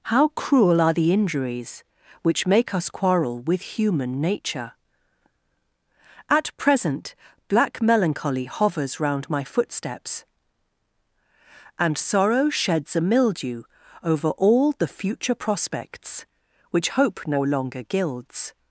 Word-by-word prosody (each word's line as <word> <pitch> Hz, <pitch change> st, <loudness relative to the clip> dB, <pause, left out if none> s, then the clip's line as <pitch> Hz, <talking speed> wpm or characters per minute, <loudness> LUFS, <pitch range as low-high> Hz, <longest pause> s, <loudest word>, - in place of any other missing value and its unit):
How 280 Hz, +7 st, +4 dB
cruel 215 Hz, -, +4 dB
are 165 Hz, 0 st, +4 dB
the 165 Hz, +1 st, +2 dB
injuries 135 Hz, -, -2 dB, 0.4 s
which 165 Hz, +2 st, +1 dB
make 205 Hz, +4 st, +3 dB
us 180 Hz, -2 st, -1 dB
quarrel 175 Hz, -10 st, 0 dB
with 170 Hz, +9 st, -1 dB
human 155 Hz, -, -2 dB
nature! 175 Hz, +7 st, -3 dB, 1.6 s
At 305 Hz, +1 st, +2 dB
present 285 Hz, -, +1 dB, 0.3 s
black -, -, +2 dB
melancholy 155 Hz, -, +2 dB
hovers 150 Hz, -3 st, -1 dB
round 145 Hz, -2 st, -2 dB
my 145 Hz, -3 st, -1 dB
footsteps; 240 Hz, -, -4 dB, 1.5 s
and 165 Hz, -4 st, +1 dB
sorrow 220 Hz, -, +3 dB
sheds 165 Hz, -, -1 dB
a 165 Hz, -, +2 dB
mildew 175 Hz, -, +1 dB, 0.4 s
over 160 Hz, -1 st, +1 dB
all 245 Hz, +9 st, +4 dB
the 290 Hz, -, -1 dB
future 220 Hz, +5 st, -3 dB
prospects, 210 Hz, -2 st, -5 dB, 0.5 s
which 170 Hz, -1 st, +1 dB
hope 265 Hz, -9 st, 0 dB
no 145 Hz, -2 st, +1 dB
longer 130 Hz, -2 st, -2 dB
gilds. 155 Hz, -10 st, -4 dB
175 Hz, 110 wpm, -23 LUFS, 145-220 Hz, 1.6 s, How